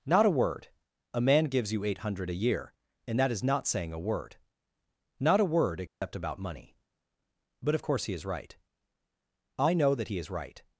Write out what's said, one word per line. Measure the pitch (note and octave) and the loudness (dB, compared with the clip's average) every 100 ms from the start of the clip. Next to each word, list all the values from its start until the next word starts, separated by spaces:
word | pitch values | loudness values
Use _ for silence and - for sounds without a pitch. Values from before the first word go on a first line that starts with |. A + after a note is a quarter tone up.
"Not | C3 F3+ | 4 4
a | A3 | 6
word! | D3 G2+ - - _ _ _ _ | 4 2 0 -12 _ _ _ _
A | B2 | 0
man | B2 D3 | 4 4
gives | D#3 B2+ G#2 | 4 0 0
you | G#2+ | -2
eight | G#2 F#2+ | -2 -2
hundred | G#2+ F#2+ F2+ | -4 -4 -4
a | |
year, | F2+ A#2 F2+ - _ _ _ | -2 0 0 -4 _ _ _
and | - A#2 | -4 0
that | C3 | 0
is | G#2+ | 0
not | B2+ C#3 - | -2 -2 -2
saying | G2+ E2 | -4 -4
a | E2 | -6
word!" | F#2+ G2 A1 - _ _ _ _ _ _ _ _ | -4 -4 -6 -18 _ _ _ _ _ _ _ _
"Not | C#3+ G3+ | 0 2
a | |
word | F#3+ E3 A2+ E2 | 2 2 2 -2
except | F2+ _ F#2+ | -8 _ -8
about | F#2+ E2+ - | -4 -6 -4
money! | F#2+ C#2+ - _ _ _ _ _ _ _ _ _ | -8 -8 -14 _ _ _ _ _ _ _ _ _
But | B2+ | -2
of | D3+ | -2
course | - C3+ | -2 -2
he | - | -2
is | F2 | -6
right. | F#2+ E2+ - - _ _ _ _ _ _ _ _ _ - | -4 -6 -8 -20 _ _ _ _ _ _ _ _ _ 0
I | C#3+ | 2
know | F3+ C#3 C3+ | 4 4 2
that | G2 | 0
he | F#2+ | -4
is | D#2 | -4
right. | F2 C#2 - _ | -6 -8 -14 _